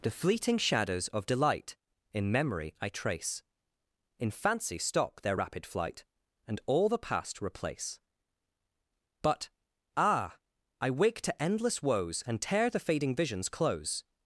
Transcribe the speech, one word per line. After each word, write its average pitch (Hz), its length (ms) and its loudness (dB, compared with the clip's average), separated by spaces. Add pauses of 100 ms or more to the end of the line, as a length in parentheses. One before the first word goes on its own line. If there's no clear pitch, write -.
The 117 60 2
fleeting 220 500 2
shadows 98 520 2
of 104 160 -2
delight, 127 500 2 (380)
In 101 180 2
memory 104 480 0
I 104 80 -4
trace; - 560 -4 (720)
In 110 140 -2
fancy 208 480 -2
stop - 420 -2
their 98 140 0
rapid 92 320 -2
flight, - 400 -4 (420)
And 107 200 -4
all 185 240 4
the 226 80 0
past - 420 -4
replace; - 580 -6 (1200)
But, - 260 0 (480)
ah! 165 400 2 (460)
I 131 80 2
wake 190 320 2
to - 200 -4
endless 220 380 0
woes, 98 460 0
And 117 160 -2
tear 220 260 2
the 208 100 -2
fading 143 360 0
visions 113 340 -2
close! 87 560 -2 (220)